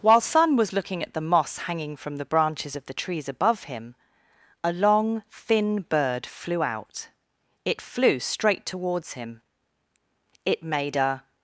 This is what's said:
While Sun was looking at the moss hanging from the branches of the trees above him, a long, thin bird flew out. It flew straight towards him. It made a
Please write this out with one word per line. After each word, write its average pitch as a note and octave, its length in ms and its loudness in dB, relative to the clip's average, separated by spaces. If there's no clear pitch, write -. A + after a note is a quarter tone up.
While A3 180 8
Sun D#4+ 360 4
was A3 180 2
looking F#3 300 -4
at - 100 -10
the D#3 140 -4
moss - 420 0
hanging D#3 260 -6
from D3 220 -8
the C#3 120 -8
branches D#3 460 0
of C#3+ 120 -10
the C#3 60 -12
trees D#3+ 360 -6
above F#3+ 360 0
him, A#2+ 320 -12
a E3+ 80 0
long, G#3+ 580 2
thin G#3 520 0
bird C3 440 0
flew F3 380 -4
out. A2 460 -8
It - 160 -2
flew A3 380 0
straight - 460 -2
towards F3+ 480 -6
him. A#2 280 -12
It F#3+ 180 -2
made D3 320 -4
a C3+ 280 0